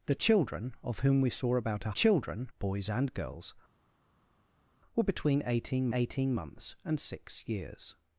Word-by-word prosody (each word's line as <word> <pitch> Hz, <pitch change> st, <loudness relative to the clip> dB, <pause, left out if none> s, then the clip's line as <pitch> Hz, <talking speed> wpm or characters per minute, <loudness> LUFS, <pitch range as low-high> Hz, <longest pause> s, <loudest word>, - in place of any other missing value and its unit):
The 140 Hz, -, +2 dB
children, 140 Hz, -, +2 dB
of 120 Hz, -, -6 dB
whom 135 Hz, 0 st, +3 dB
we 130 Hz, -, +2 dB
saw 125 Hz, +1 st, +4 dB
about 110 Hz, -3 st, -3 dB
a 110 Hz, -, -2 dB
children, 130 Hz, -, +2 dB
boys 100 Hz, +1 st, -2 dB
and 130 Hz, +5 st, -1 dB
girls, -, -, -6 dB, 1.4 s
were -, -, +3 dB
between 145 Hz, -1 st, +1 dB
eighteen 125 Hz, +2 st, -1 dB
eighteen 125 Hz, +2 st, -1 dB
months 80 Hz, -, -3 dB
and -, -, -1 dB
six -, -, +3 dB
years. -, -, -6 dB
125 Hz, 145 wpm, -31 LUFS, 115-135 Hz, 1.4 s, saw